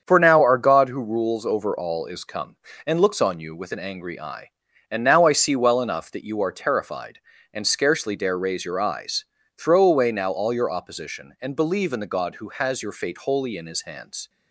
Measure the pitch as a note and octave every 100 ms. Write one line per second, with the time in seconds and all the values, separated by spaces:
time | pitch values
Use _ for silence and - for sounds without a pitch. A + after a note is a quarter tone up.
0 | - F3 E3 D#3+ B2 B2+ C3 C#3 C3 C3
1 | A2 A2+ A2+ A2+ G#2 G#2+ G2+ - E2+ E2
2 | D2+ F2 - F#2 E2 _ - - - E3
3 | G3+ - G2+ F2 D#2+ D#2+ F#2 A2+ F#2+ F#2
4 | F2 E2 D2+ A#1+ - _ _ _ _ A2+
5 | B2 D#3+ E3 C#3+ - C3+ A#2+ B2 A#2+ E2
6 | - - G#2 G#2+ F#2 - - B2 - C2
7 | - - _ _ _ G#2 G#2 - C#3+ D#3
8 | G#2+ G2+ F#2+ F#2 F#2+ F2+ F2 F2+ G2+ B1+
9 | G1+ - - _ _ _ - F3+ F#3+ D3
10 | A#2+ G#2+ F#2+ F#2 A2 A#2+ G#2+ F2 - -
11 | D#2 - C#2 _ C3 C#3 D#3+ G3+ F#3 A#2+
12 | G2 F#2+ E2+ - G#2 - C3 B2+ G#2 -
13 | F#2 F2 - C#3 C3 F#2 E2 E2 - C#2
14 | G#1+ - - _ _